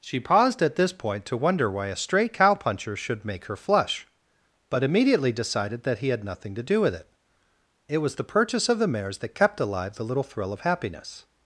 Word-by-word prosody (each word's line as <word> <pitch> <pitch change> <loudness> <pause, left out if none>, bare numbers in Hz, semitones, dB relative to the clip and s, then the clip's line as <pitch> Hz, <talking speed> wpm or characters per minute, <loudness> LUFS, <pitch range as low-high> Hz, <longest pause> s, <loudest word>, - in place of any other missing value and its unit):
She 130 - -4
paused 230 - +4
at 155 - +1
this 180 0 +3
point 105 - -6
to 125 - -4
wonder 165 - +2
why 100 0 -4
a 95 - -6
stray 190 - +2
cowpuncher 190 - +2
should 115 -4 -5
make 105 -5 -8
her - - -7
flush - - +1 0.6
but 130 +1 +1
immediately 185 - +4
decided 115 0 -3
that 125 -2 -1
he 135 - -5
had 120 -5 -1
nothing 100 +1 -10
to 120 - -6
do 205 - +2
with 210 - +2
it; - - -17 0.8
it 150 - 0
was 145 -3 -1
the - - -4
purchase 230 +2 +1
of 240 -2 +3
the 225 - +3
mares 100 - -4
that - - -10
kept 205 +1 +3
alive 100 +1 -4
the 115 - -6
little 130 +4 -1
thrill 105 -7 -7
of - - -11
happiness. 175 0 -4
130 Hz, 215 wpm, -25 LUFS, -, 0.8 s, paused